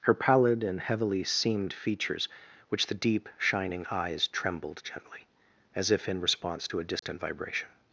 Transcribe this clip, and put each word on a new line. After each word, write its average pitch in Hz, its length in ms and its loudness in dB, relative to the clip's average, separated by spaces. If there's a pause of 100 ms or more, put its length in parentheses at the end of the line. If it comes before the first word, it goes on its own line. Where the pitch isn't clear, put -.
Her - 120 6
pallid 120 500 4
and 92 160 -2
heavily 104 440 0
seamed 101 500 0
features - 540 -2 (420)
which - 180 0
the - 60 -2
deep 107 440 0
shining 90 540 0
eyes 85 360 0
trembled 76 560 -4
gently, - 440 -12 (480)
as 98 160 2
if - 180 4
in 92 120 -2
response 87 460 -2
to 92 120 -2
a 85 40 -2
distant 82 360 -4
vibration. - 500 -6 (240)